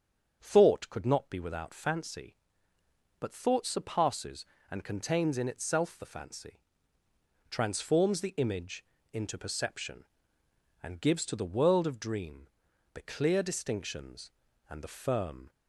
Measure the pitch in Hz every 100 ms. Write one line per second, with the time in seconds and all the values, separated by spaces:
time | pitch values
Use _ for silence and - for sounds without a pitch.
0 | _ _ _ _ - 202 185 - - 110
1 | 107 139 - 92 85 82 80 - 151 160
2 | 156 - 67 _ _ _ _ _ _ _
3 | _ _ - - 254 254 - 185 - -
4 | 156 - 71 67 - _ _ 98 - 101
5 | - 165 160 127 123 - - 160 170 -
6 | - - 69 - - _ _ _ _ _
7 | _ _ _ _ _ - 107 104 - 160
8 | 196 185 196 - 120 95 87 - _ _
9 | _ 113 107 92 104 - 117 - - 62
10 | - _ _ _ _ _ _ _ 78 90
11 | 147 165 - 110 92 104 160 185 160 123
12 | 113 110 82 69 67 _ _ _ _ -
13 | - - 147 190 185 - - 104 82 78
14 | 67 64 - _ _ _ _ 76 76 -
15 | - 120 87 67 65 _